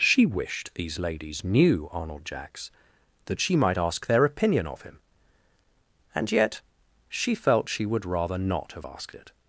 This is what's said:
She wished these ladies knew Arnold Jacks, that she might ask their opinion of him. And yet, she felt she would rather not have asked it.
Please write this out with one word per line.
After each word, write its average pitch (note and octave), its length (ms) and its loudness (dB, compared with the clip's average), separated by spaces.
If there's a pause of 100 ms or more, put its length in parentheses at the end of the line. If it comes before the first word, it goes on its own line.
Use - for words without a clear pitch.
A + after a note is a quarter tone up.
She - 220 6
wished F#2 480 -4
these D#2+ 240 -6
ladies D#2+ 460 -6
knew G#2 480 4
Arnold D#2+ 340 -8
Jacks, - 460 -12 (540)
that G2 140 -4
she - 160 0
might F#2+ 220 4
ask E2+ 300 -2
their A#2+ 180 6
opinion D3 400 0
of C#2+ 160 -10
him. - 160 -18 (1200)
And - 160 -2
yet, G#3+ 300 0 (460)
she - 280 -4
felt A#2+ 340 2
she - 160 -4
would A2 180 -2
rather F2+ 360 -2
not F#2 320 -2
have D#2 160 -12
asked - 280 -14
it. - 180 -20 (160)